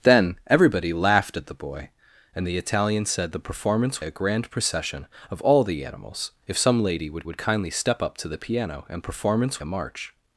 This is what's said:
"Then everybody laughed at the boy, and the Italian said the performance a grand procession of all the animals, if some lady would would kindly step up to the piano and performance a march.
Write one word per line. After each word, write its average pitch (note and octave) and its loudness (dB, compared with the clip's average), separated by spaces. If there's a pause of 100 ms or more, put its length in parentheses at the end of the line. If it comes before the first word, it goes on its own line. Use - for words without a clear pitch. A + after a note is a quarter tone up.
"Then G#2 6
everybody G2+ 4
laughed G2 4
at C#2+ -10
the - -14
boy, C#2 -10 (460)
and F2+ -2
the F2+ -2
Italian G#2 0
said F2 -4
the - -8
performance A#2 -2
a D#2+ -6
grand G#2 -2
procession - -4 (240)
of F#2 -8
all C#3 6
the E2 -2
animals, - -12 (140)
if F#2+ -4
some A#2+ 4
lady E2 -2
would E2 -10
would - -10
kindly G#2 -2
step - -2
up - -4
to - -10
the D2+ -6
piano G2+ -6
and E2+ -10
performance A2+ -2
a - -12
march. - -8 (240)